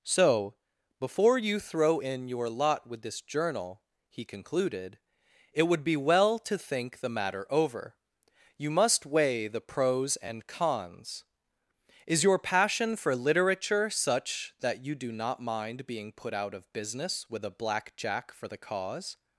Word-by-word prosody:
"So, 105 - +4 0.4
before 200 - +4
you 210 -3 0
throw 160 -4 +2
in 130 -1 -5
your 120 -1 -3
lot 145 +3 +1
with 120 -2 -12
this 110 - -7
journal," 140 - -4 0.3
he 120 - -11
concluded, 100 - -4 0.6
"it 155 - +4
would 170 -2 +2
be 165 +1 +2
well 180 +10 +5
to 215 -2 -3
think 125 -7 -6
the 130 - -3
matter 100 -4 -4
over. 155 -6 0 0.6
You 150 +1 -4
must 205 +4 +5
weigh 140 -7 +2
the 105 - -6
pros 130 0 +1
and 115 -2 -11
cons. 120 - -4 0.8
Is 165 0 +4
your 195 -2 +6
passion 210 +4 +3
for 200 - 0
literature 190 - +3
such - - 0
that 125 - -3
you 150 +1 -4
do 125 -4 -8
not 110 +2 -4
mind 115 +2 -6
being 110 -3 -9
put - - -9
out 100 -1 -4
of 90 - -15
business 140 - -5
with 110 -1 -8
a 105 - -4
black 110 +2 -5
jack - - -4
for - - -12
the - - -12
cause? 95 0 -7
135 Hz, 160 wpm, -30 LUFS, 110-175 Hz, 0.8 s, your